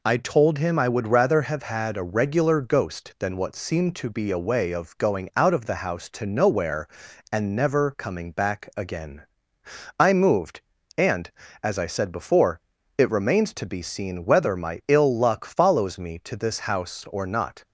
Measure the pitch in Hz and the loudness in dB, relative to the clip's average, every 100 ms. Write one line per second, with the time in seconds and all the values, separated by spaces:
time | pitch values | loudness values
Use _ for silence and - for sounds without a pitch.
0 | 110 120 - 151 156 147 170 165 123 120 | 2 0 2 4 4 4 0 2 2 0
1 | 107 120 127 156 135 151 - 113 110 101 | 4 4 4 2 0 -6 -6 -4 -4 -4
2 | 90 104 143 160 160 156 123 143 82 - | -2 0 2 2 2 2 2 2 2 -6
3 | - _ 95 92 92 - - 165 180 175 | -18 _ -6 -2 -6 -6 -4 0 0 -2
4 | 123 110 104 90 87 123 87 87 82 _ | -6 -4 -2 -2 0 0 0 -4 -8 _
5 | 107 95 92 117 170 165 113 92 92 87 | -2 0 -2 2 2 2 -2 -4 -4 -6
6 | - - 104 107 196 107 82 76 78 - | -10 -8 -4 2 2 2 -2 -4 -8 -18
7 | - - _ 110 104 101 143 143 143 131 | -20 -20 _ -2 -2 0 0 0 -2 -4
8 | 101 90 85 82 101 101 - - 90 87 | -8 -8 -8 -2 -2 -2 -10 -10 -8 -8
9 | 78 71 - _ _ _ - - - - | -10 -14 -20 _ _ _ -20 -18 -16 2
10 | 170 190 185 107 82 - _ _ _ - | 4 6 4 2 -2 -14 _ _ _ 0
11 | 180 95 87 _ - - 107 98 87 - | 0 0 -6 _ -20 -8 -4 -4 -4 -2
12 | 101 87 - 180 104 80 _ _ _ - | -4 -6 2 4 4 0 _ _ _ 0
13 | 117 107 101 196 214 - 92 92 - - | 2 2 2 2 0 -4 -8 -8 -8 -8
14 | 95 90 87 165 135 92 82 85 - 147 | -6 -6 2 2 2 -4 -6 -8 2 4
15 | 147 117 120 107 - - 180 151 95 92 | 4 4 2 2 -4 2 4 4 0 -4
16 | 87 82 - 107 113 - - 98 90 - | -10 -10 -12 -6 -4 -4 -4 -4 -4 -12
17 | - 98 95 110 78 - _ | -10 -8 -4 -2 -4 -8 _